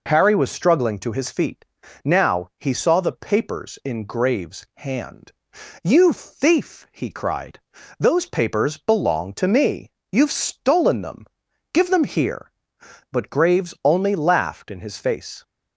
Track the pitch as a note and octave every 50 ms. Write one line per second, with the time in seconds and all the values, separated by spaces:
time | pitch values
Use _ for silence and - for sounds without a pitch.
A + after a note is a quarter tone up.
0 | _ - D3+ D#3 F#3 G#3 G#3+ F#3 C#3 - - - - F3+ E3+ D3+ B2 A2+ G#2+ F#2+
1 | - A#2+ G2+ C3 C3+ - - - E3+ A2+ - _ - _ _ _ _ - - -
2 | _ C#3 E3 F#3+ F3 B2+ F#2 F2+ F2+ _ _ _ - C#3+ B2 - - E3+ D#3+ F#3
3 | F3 E3+ C3+ _ - - G3+ A3+ A#3 - F#2+ D#2 - - - - _ C#3 A#2+ A2+
4 | G#2+ G#2 - A#2 A#2+ C3 B2+ G#2 F2 E2 F#2 - - _ _ - - C#3 C3+ B2+
5 | E2+ B1+ - G#1+ - - _ _ _ _ _ - - - - - _ - B3+ E4+
6 | F#4 F4 - - - - _ _ - D#4+ E4+ D4 - - - - - _ _ -
7 | C3+ G#2 - - - F#2+ D#2 C#2 C#2 C2+ - - _ _ _ - - - - _
8 | D3 A#3+ D#4+ F4+ - - - D#3 A#2+ G#2 - G#2+ A#2 D3 D3+ - _ - A3 G#3
9 | C3 F2+ D#2+ D#2 F2 F#2+ G2+ - F#3 F#3 G#3 C4+ D4 F#3+ G#2+ D#2+ - - _ _
10 | _ _ - G#3+ D4 C#4+ - - - - - _ _ B3 D4+ F4+ D4+ G#3 C3+ G#2+
11 | F2+ D#2+ - - - _ _ _ _ _ _ _ _ _ - D4+ F4+ F4+ F#4 F4+
12 | D4 F3 - E3 C3+ G2 D2 - - _ _ _ _ _ _ _ - - - -
13 | _ _ - B2 A2+ _ - C#3 D#3+ F3 F3+ F#3 F3+ E3+ - _ - C#3+ E3 F#3
14 | F#3+ G3+ G3+ E3+ D3 E3+ F3+ C#3+ F#2 D#2 - - - - G2+ F#2 F2+ G#2 - -
15 | - C3 A2+ D2 - - - - _ _ _ _ _ _ _